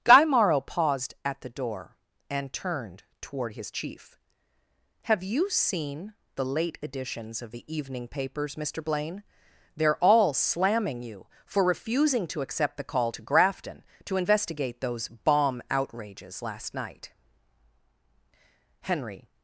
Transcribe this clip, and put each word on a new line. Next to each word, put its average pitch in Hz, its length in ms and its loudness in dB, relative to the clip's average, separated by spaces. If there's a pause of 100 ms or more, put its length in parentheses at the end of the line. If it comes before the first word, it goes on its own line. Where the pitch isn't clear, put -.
Guy 277 220 10
Morrow 214 360 4
paused 143 520 0 (100)
at 139 180 -4
the 131 80 -8
door 113 460 -6 (320)
and 139 240 -4
turned 123 520 -6 (180)
toward 120 320 -6
his 110 160 -8
chief. - 480 -10 (880)
"Have 202 180 2
you 262 300 -2
seen 160 640 -4 (180)
the 135 120 -2
late 151 360 -2
editions 127 640 -8
of 113 100 -12
the 120 160 -12
evening 135 400 -6
papers, 143 500 -6
Mister 156 240 -6
Blaine? 156 440 -4 (500)
They're 151 220 2
all 190 360 6
slamming 180 680 0
you, 110 240 -12 (180)
for 196 200 2
refusing 226 640 2
to 156 120 -4
accept - 360 -2
the - 80 -6
call 120 260 0
to 113 140 -8
Grafton, 147 600 2 (180)
to 190 140 -2
investigate 170 640 0
those 123 260 -4
bomb 139 640 2
outrages 117 720 -4
last 107 320 -8
night." 113 380 -10 (1700)
Henry 123 480 -6 (140)